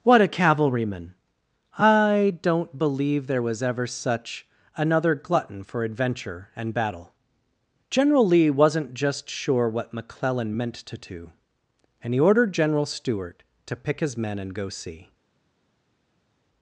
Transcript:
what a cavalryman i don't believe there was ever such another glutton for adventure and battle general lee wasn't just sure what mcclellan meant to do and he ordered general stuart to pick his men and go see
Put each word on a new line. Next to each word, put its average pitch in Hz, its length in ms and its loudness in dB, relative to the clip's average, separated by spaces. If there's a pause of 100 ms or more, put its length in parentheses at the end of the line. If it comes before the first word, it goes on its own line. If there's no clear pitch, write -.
what 240 160 8
a 196 80 6
cavalryman 123 840 0 (640)
i 208 640 4
don't 170 340 0
believe 143 520 0
there 131 160 0
was 113 180 -2
ever 123 240 -2
such - 600 -6 (280)
another 160 380 2
glutton 143 480 -4
for 117 220 -6
adventure 110 720 -6
and 113 180 -6
battle 104 400 -6 (800)
general 277 340 4
lee 170 240 6
wasn't 147 460 2
just 139 340 -4
sure 123 400 0
what 113 240 -6
mcclellan 117 640 -4
meant 120 200 -4
to - 220 -14
do 85 340 -14 (720)
and 120 120 -4
he 127 60 0
ordered 202 340 4
general 151 320 2
stuart 95 580 -6 (220)
to 123 100 -8
pick 147 240 -6
his 139 180 -4
men 107 220 -4
and 95 140 -8
go 98 160 -6
see 87 400 -14 (1500)